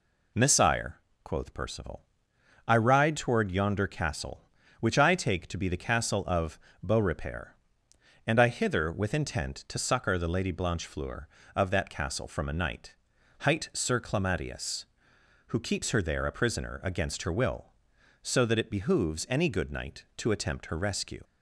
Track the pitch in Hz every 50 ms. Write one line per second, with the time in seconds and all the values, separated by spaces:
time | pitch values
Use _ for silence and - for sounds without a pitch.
0 | _ _ _ _ _ _ _ 98 123 143 - - 107 82 67 58 57 60 - _
1 | _ _ _ _ _ - - 69 62 - _ - 65 - - - - - - -
2 | _ _ _ _ _ _ _ _ _ _ _ _ _ - 117 117 110 120 131 139
3 | 143 160 151 143 - - 120 113 107 95 90 95 98 104 101 92 98 92 - -
4 | 85 78 78 - - - 65 - _ _ _ _ _ _ _ _ - 113 - 151
5 | 143 160 185 180 - - 98 87 - - - 90 95 90 90 87 - - 117 117
6 | 113 - 117 101 87 - 90 85 82 78 - - - - _ _ - 98 110 113
7 | 104 92 78 - - - 60 57 - - _ _ _ _ _ _ _ _ _ _
8 | _ _ _ _ _ - 113 120 120 120 - - 226 214 147 90 78 82 80 -
9 | 101 107 - 151 147 - - 104 69 65 67 - - - - 120 - - 135 123
10 | - 110 92 90 85 85 85 92 92 95 85 85 90 87 85 82 - - - -
11 | 69 65 60 - 73 _ _ - - - - 98 98 92 98 95 - - - -
12 | 76 67 - - - - - - 76 69 73 85 90 69 57 - - - - _
13 | _ _ _ _ _ _ _ _ - 139 160 - - - - - - - 127 117
14 | - - - 107 95 92 90 78 69 62 - - - - - - - _ _ _
15 | _ _ _ _ _ _ _ _ _ _ - 113 - - 107 95 - - - 113
16 | 87 80 73 67 67 73 - - 120 117 - - 65 57 62 - - 95 87 87
17 | 82 78 - - - 92 82 107 127 95 60 - - _ _ _ _ _ _ _
18 | _ _ _ _ _ - - 135 123 110 113 110 110 - 104 98 92 143 190 147
19 | 92 78 78 82 - - 123 139 180 156 104 98 71 67 71 64 62 69 - -
20 | - _ _ - - 120 104 - - - 69 64 - - - 78 95 104 98 -
21 | - - - - - _ _ _